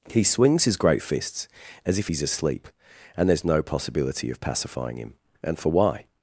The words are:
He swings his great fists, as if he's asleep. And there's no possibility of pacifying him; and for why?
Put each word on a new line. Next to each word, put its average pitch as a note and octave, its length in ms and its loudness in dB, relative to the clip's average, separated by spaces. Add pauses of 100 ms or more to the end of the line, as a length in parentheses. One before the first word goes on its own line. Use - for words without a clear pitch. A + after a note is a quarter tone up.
He A2+ 140 2
swings C#3 420 4
his G#2+ 120 2
great D#2+ 240 4
fists, - 460 -6 (380)
as F#2 140 0
if G#2 100 -4
he's D2+ 160 -2
asleep. C#2+ 440 -4 (500)
And F#2 120 4
there's E2+ 160 2
no D#2+ 160 4
possibility C2+ 680 -4
of A#1+ 100 -10
pacifying B1 560 -6
him; A1 180 -12 (280)
and D#2+ 160 -4
for D#2+ 120 0
why? F2 340 2 (180)